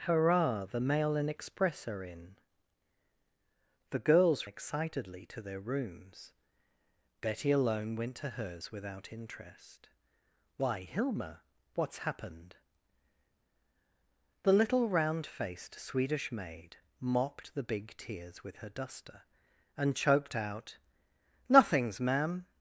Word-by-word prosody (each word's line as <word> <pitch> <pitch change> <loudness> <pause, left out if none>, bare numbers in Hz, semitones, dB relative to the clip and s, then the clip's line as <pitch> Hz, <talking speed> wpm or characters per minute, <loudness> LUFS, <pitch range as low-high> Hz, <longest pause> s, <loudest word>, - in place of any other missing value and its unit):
"Hurrah, 165 - +4
the 110 +5 -4
mail 150 +4 +2
and 150 0 0
express 170 +1 -2
are 100 -4 -5
in!" 90 +1 -15 1.5
The - - -1
girls 160 - +6
excitedly 120 - -6
to 115 - -10
their 95 -1 -8
rooms. 100 -6 -7 0.9
Betty 110 +6 0
alone 115 -5 +1
went 115 +2 -5
to 140 +1 -5
hers 100 -8 -8
without 100 -1 -10
interest. 115 0 -14 0.7
"Why, 95 - -1
Hilma, 90 - -4 0.3
what's - - -2
happened?" 85 +2 -7 1.9
The 190 - +6
little 225 +3 +5
round 160 -3 +1
faced 90 -2 -8
Swedish 135 +2 -2
maid 85 -6 -10 0.2
mopped 125 +2 -1
the 140 - -3
big 110 -1 -6
tears 85 0 -10
with - - -12
her - - -11
duster, - - -10 0.5
and 140 -1 +1
choked 140 -1 +3
out: 110 +1 -5 0.7
"Nothings, 140 - +7
ma'am!" 155 +8 0
125 Hz, 110 wpm, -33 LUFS, 100-150 Hz, 1.9 s, Nothings